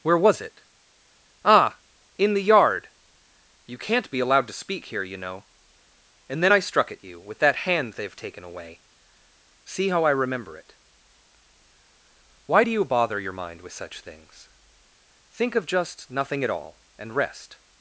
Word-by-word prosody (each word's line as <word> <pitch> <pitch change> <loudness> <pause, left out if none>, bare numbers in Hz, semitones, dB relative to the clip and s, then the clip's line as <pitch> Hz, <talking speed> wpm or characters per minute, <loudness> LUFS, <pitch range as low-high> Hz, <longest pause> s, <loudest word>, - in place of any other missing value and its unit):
Where 170 +2 +3
was 210 +5 +4
it? 445 0 -14 0.8
Ah, - - +6 0.4
in 205 +2 +2
the 200 -1 0
yard! 210 0 +5 0.8
'You 125 +1 -13
can't 230 - -1
be 130 - -4
allowed 130 0 +3
to 110 - -10
speak 195 -1 -8
here, - - -5
you 95 0 -11
know.' 95 +2 -11 0.8
And 145 +6 -5
then 190 +2 +7
I 205 - +8
struck 195 - -1
at - - -14
you, 90 -3 -17
with 105 +5 -15
that 145 +5 +3
hand 155 - 0
they've - - -9
taken - - -13
away! 85 -1 -16 0.8
See 190 +1 -3
how 170 -3 +1
I 150 - +5
remember 130 - -3
it!" - - -24 1.7
"Why 215 - +5
do 235 - +2
you 215 -4 0
bother 120 -6 0
your 95 -2 -8
mind 90 -2 -12
with 90 - -16
such - - -12
things? 80 0 -21 0.8
Think 235 +1 -3
of 230 - 0
just 180 -7 -4
nothing 140 +1 -4
at - - -1
all, - - -9 0.2
and - - -13
rest. - - -4
135 Hz, 170 wpm, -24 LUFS, -, 1.7 s, I